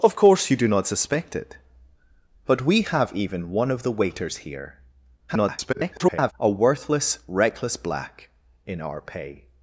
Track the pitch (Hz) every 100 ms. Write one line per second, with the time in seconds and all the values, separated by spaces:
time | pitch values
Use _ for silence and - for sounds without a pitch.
0 | 226 - 202 190 - 131 117 101 - 101
1 | - 147 - 80 76 - _ - - _
2 | _ _ _ _ - 127 131 220 208 156
3 | 117 98 95 92 87 98 131 127 127 110
4 | 98 - 85 - 78 69 71 - - _
5 | _ _ - 117 101 - - - - -
6 | 180 - 131 - 113 98 117 147 - 147
7 | - - - 92 110 - 120 - 87 73
8 | - - - _ _ _ - 87 78 76
9 | - 90 71 71 _ _